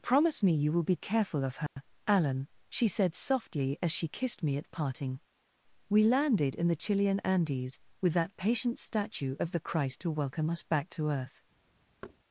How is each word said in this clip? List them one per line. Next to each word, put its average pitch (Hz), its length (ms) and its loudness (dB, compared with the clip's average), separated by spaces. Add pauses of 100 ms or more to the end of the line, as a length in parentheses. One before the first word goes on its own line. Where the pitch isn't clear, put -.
"Promise 302 400 2
me 190 100 6
you 151 200 2
will 170 120 2
be - 120 2
careful 196 480 0
of 131 140 -4
her, - 260 -6 (240)
Alan," 143 400 2 (220)
she - 180 0
said 185 280 0
softly 143 680 -2
as 170 100 0
she - 160 -2
kissed - 340 -4
me 139 160 0
at - 140 -8
parting. 131 480 -4 (680)
We 214 140 6
landed 226 520 2
in 170 120 0
the 170 80 4
Chilean 196 460 0
Andes, 147 580 0 (220)
with 170 120 2
that 170 220 0
patient 233 440 -2
statue 147 580 -4
of 175 140 -4
the 170 80 -2
Christ 139 420 -2
to 170 80 -2
welcome 151 380 -2
us 165 140 -2
back 151 280 -2
to 151 200 -2
earth. 135 320 -4 (880)